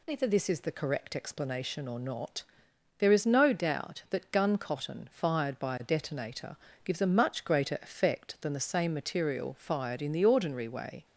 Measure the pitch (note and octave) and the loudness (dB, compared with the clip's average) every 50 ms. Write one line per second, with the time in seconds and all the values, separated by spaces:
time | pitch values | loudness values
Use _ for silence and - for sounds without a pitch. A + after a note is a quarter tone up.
0 | _ - D4 - C4+ A3+ G3 G3 - - F3 D3 - D#3+ - - E3 C3+ C#3 - | _ -6 -2 -2 0 2 2 2 2 2 -2 -2 -2 -6 -6 -4 -2 0 0 -2
1 | - - - C#3+ - - - - D3 C3 C3 B2+ C3 - - - C#3 B2+ A#2+ A#2+ | -2 -6 -8 -8 -8 -8 -6 -6 -4 -4 -4 -4 -4 -6 -8 -8 -8 -8 -6 -6
2 | B2 C3 B2+ A2+ - - _ - - _ _ _ _ _ _ _ _ _ _ _ | -6 -6 -4 -6 -6 -8 _ -12 -14 _ _ _ _ _ _ _ _ _ _ _
3 | G#3 G3+ G#3 G#3 - A3+ A#3 B3+ D4 D4 A3+ D#3+ F3 D#3+ C#3+ - - - - - | 6 6 6 6 6 4 6 6 6 6 4 2 0 0 0 -2 -4 -8 -12 -14
4 | - _ - F#3 - _ - G3 G3 G3+ G#3 G3+ - - D3+ - - - - - | -6 _ -4 -4 -4 _ 2 2 4 4 2 0 0 -4 -4 -4 -4 -10 -10 -12
5 | - - _ - - E3 E3 D#3+ D3 C#3 C3+ _ - C3 B2+ B2 A#2+ - D#3 D#3 | -12 -16 _ 0 0 2 2 2 0 -2 -2 _ -4 -4 -4 -6 0 0 0 0
6 | - - D#3 C#3 A2+ A2+ B2 - - - - _ - - - _ - - E3+ - | 0 -4 -6 -6 -6 -8 -8 -12 -12 -14 -16 _ -20 -20 -20 _ -6 -6 -2 0
7 | G3 F#3 F3+ G#3 B3+ - - - - - E3 C#3+ C#3 - - - - - - - | 2 4 6 4 4 2 0 -8 0 2 2 2 2 0 -4 -6 -6 -10 -2 0
8 | - E3 B2 - - - - _ - D3+ C#3+ C#3 - - - F3+ E3+ E3+ D#3+ D3 | 2 2 2 -2 -8 -18 -16 _ -6 -6 -4 -4 -4 -2 -2 -2 0 0 -2 -4
9 | - - - F3+ E3 D3+ C3+ B2 - C3+ C3+ - - - E3 C#3 C3 A#2+ B2 B2+ | -6 -4 -2 -2 -2 0 -2 -4 -6 -8 -10 -10 -4 -4 -2 -2 -2 -4 -4 -4
10 | C#3+ D3 D3+ E3 F#3+ A3 B3+ C4 F#3+ D#3 C3 B2 A#2 A2+ B2 B2 - - - C3 | -4 -2 0 4 6 6 6 4 2 0 -4 -4 -6 -6 -6 -8 -10 -10 -12 -14
11 | - _ _ | -18 _ _